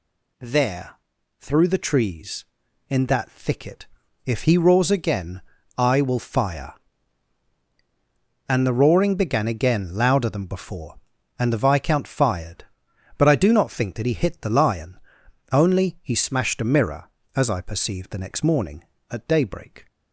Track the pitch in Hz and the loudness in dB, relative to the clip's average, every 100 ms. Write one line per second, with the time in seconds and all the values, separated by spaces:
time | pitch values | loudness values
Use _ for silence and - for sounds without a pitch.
0 | _ _ _ _ 120 139 123 87 - - | _ _ _ _ -4 -2 -2 -4 -14 -20
1 | _ _ _ _ - 147 175 180 - 139 | _ _ _ _ 0 2 2 0 0 0
2 | 107 82 - - _ _ _ _ _ 135 | 0 -4 -14 -16 _ _ _ _ _ -2
3 | 127 127 - - - - - - - - | 0 -2 -2 -8 -6 -4 -8 -16 -20 -20
4 | _ _ - 117 - 175 170 180 170 196 | _ _ -4 0 2 4 6 4 2 0
5 | 165 110 85 92 - _ _ - 123 135 | 0 -4 -6 -14 -16 _ _ 0 2 2
6 | 135 123 - 135 101 80 65 - _ _ | 2 -2 -2 -2 -2 -4 -12 -18 _ _
7 | _ _ _ _ _ _ _ _ _ _ | _ _ _ _ _ _ _ _ _ _
8 | _ _ _ _ - 127 131 123 143 175 | _ _ _ _ -4 0 0 4 4 6
9 | 202 190 165 117 107 113 127 110 92 95 | 2 0 0 0 -2 0 0 0 -4 0
10 | 123 139 117 98 92 92 - 92 80 - | 2 2 0 -4 -8 -10 -10 -10 -12 -18
11 | _ _ _ - 123 113 135 143 - 151 | _ _ _ -4 -2 2 2 2 0 -2
12 | - - 135 90 82 85 - _ _ _ | -2 0 0 0 -10 -18 -20 _ _ _
13 | _ - 143 147 202 233 131 - 104 98 | _ 2 4 6 4 4 2 -4 -6 -2
14 | 117 113 170 - 107 120 151 90 82 90 | -4 0 -2 -2 0 2 2 0 -10 -18
15 | - _ - _ _ 139 175 185 190 - | -20 _ -20 _ _ 2 4 2 0 -4
16 | - 117 - 131 120 - 113 147 95 73 | -6 -4 -2 -4 -4 -4 0 2 0 -4
17 | - _ _ - 123 90 - 101 - 92 | -16 _ _ -2 -2 -2 -6 -8 -6 -8
18 | 92 98 92 - 151 156 82 73 _ _ | -8 -10 -8 -2 0 0 -4 -10 _ _
19 | _ 113 - 160 110 - - - _ _ | _ -12 -2 0 0 -6 -14 -20 _ _
20 | _ | _